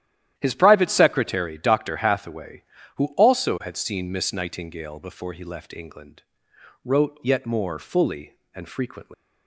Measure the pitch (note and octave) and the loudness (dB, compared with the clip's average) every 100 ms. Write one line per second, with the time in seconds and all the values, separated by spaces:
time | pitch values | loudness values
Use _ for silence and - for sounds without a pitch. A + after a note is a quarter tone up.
0 | _ _ _ _ C3+ - G3 G#3 F3+ - | _ _ _ _ -4 4 6 8 4 4
1 | E3+ - A#2 F#2 E2+ D#2 A#2+ A2 - D#2+ | 4 4 -2 -4 -4 -2 2 2 0 -2
2 | A2 G2+ - D#2+ D2 - _ - - - | 0 0 -4 -14 -14 -18 _ -20 -20 -4
3 | C#3+ - A3+ B3+ - F2+ F#2 - - G2 | -4 6 6 6 0 -2 -4 -8 -6 -4
4 | F2+ F#2+ - F#2+ F2 - E2+ E2 D#2 D2+ | -4 -4 -4 -4 -6 -8 -10 -10 -10 -10
5 | F2+ - F2+ E2+ F2 E2+ - F2 E2 D2+ | -12 -10 -10 -10 -10 -12 -12 -14 -14 -16
6 | D2+ D2+ _ _ _ _ - _ B2 C#3 | -20 -20 _ _ _ _ -20 _ 0 2
7 | D3 - B2 C3 A#2 A#2 F#2 D#2 - F3 | 2 -2 0 0 0 -2 -2 -4 -2 0
8 | C#3 D2+ D2+ _ _ F#2 E2+ - B2+ - | 0 -2 -12 _ _ -14 -10 -6 -6 -8
9 | - - _ _ | -18 -20 _ _